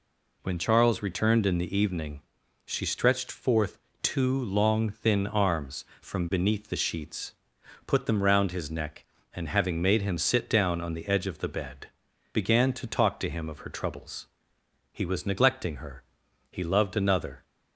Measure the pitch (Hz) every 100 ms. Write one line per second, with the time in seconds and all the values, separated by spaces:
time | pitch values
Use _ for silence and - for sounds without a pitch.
0 | _ _ _ _ - 87 - 113 120 104
1 | 98 - 110 113 98 87 92 98 101 87
2 | 76 71 _ _ _ _ - - 101 -
3 | 123 127 - - - 113 98 - _ _
4 | - 135 127 135 113 101 107 110 110 101
5 | 113 101 101 107 98 82 67 - - -
6 | - 95 87 92 95 107 - 87 - 82
7 | 76 - - _ _ _ - - - 135
8 | - 107 98 101 98 92 80 80 76 -
9 | _ _ _ - 80 98 90 82 92 107
10 | 101 85 - 127 - 110 92 87 85 82
11 | 98 98 92 82 85 78 71 67 - _
12 | _ _ _ 113 95 113 131 127 - -
13 | 107 - 85 82 80 76 - - 87 73
14 | - - - _ _ _ _ _ _ -
15 | 90 90 98 98 127 - 87 69 69 67
16 | _ _ _ _ _ - 85 95 101 101
17 | 98 92 76 73 _ _ _